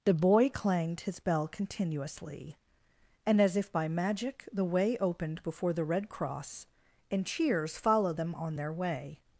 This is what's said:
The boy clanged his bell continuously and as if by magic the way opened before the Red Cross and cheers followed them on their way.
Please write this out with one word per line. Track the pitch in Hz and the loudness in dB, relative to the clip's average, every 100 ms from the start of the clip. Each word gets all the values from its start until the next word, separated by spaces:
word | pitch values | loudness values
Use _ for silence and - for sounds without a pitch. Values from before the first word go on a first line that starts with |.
The | - | 4
boy | 165 180 214 262 | 4 6 6 6
clanged | - 202 180 165 175 | 2 0 2 0 -4
his | - 175 | -6 -4
bell | - 160 156 | 0 0 -2
continuously | - 196 - 180 151 139 - 156 - 143 - _ _ _ _ _ _ | -6 -6 -4 -4 -2 -6 -10 -12 -12 -14 -16 _ _ _ _ _ _
and | - 214 | 2 6
as | 196 | 6
if | 196 196 | 4 0
by | 165 160 | -2 0
magic | 165 185 208 247 - - | 0 0 -2 -4 -8 -8
the | 196 | -2
way | 180 180 208 247 | 0 2 2 2
opened | 185 175 160 160 | 0 0 -6 -4
before | - - 175 | -8 -2 -2
the | 165 | 0
Red | 156 175 208 | 0 -2 -4
Cross | - 143 135 - - - _ _ _ _ | -6 -4 -4 -10 -16 -18 _ _ _ _
and | 190 185 | -4 -4
cheers | - 320 180 156 - | 0 2 2 0 -2
followed | 226 220 190 | 2 4 2
them | 160 165 | 0 -4
on | 156 160 151 | -4 -6 -4
their | 147 | -4
way. | 160 180 139 143 156 _ | -4 -2 -4 -6 -14 _